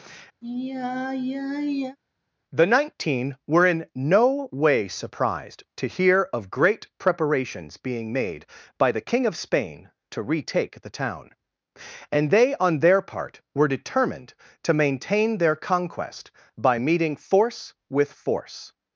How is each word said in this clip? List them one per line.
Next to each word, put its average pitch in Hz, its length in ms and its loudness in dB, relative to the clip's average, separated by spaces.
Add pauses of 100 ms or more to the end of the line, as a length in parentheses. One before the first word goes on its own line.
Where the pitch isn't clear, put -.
(2500)
The 160 140 4
Nineteen 165 760 -2
were 170 220 4
in 170 260 0
no 233 600 2
way 135 340 2
surprised - 760 -6 (100)
to - 140 -6
hear 185 440 2
of 104 160 -6
great - 380 0 (100)
preparations 147 800 -2
being 117 360 -6
made 101 340 -4 (320)
by 127 140 4
the 107 80 -2
King 247 260 -2
of 196 80 0
Spain 90 560 -4 (200)
to 117 120 -8
retake 131 600 -4
the 104 120 -16
town, 110 400 -8 (760)
and 151 180 2
they 240 300 4
on 175 180 2
their 180 240 6
part 87 380 -12 (120)
were 147 140 4
determined 135 680 -4 (280)
to 170 100 2
maintain 170 680 0
their 160 180 2
conquest - 760 -4 (260)
by 120 220 2
meeting 156 400 0
force - 560 0 (160)
with 143 240 0
force. - 640 -6 (220)